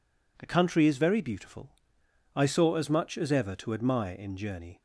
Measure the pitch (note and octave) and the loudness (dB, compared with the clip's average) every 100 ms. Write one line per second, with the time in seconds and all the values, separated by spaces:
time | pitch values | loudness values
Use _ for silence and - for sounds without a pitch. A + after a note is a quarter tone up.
0 | _ _ _ _ - E3+ F3+ E3+ D#3 C3+ | _ _ _ _ -2 2 2 4 4 4
1 | D#3+ A3 C3+ G2 - A2 C3+ _ _ _ | 2 2 -2 -8 -10 -18 -18 _ _ _
2 | _ _ _ - C#3 - E3 D#3+ C#3+ D3 | _ _ _ 0 0 4 2 2 0 0
3 | - - D#3+ C#3+ G2 F#2+ - A2 B2+ B2+ | 0 -6 0 0 0 -6 -6 -2 0 0
4 | F#2+ F2+ G2+ F#2+ G#2+ F2+ E2+ F2 | -2 -8 -10 -6 -6 -8 -12 -16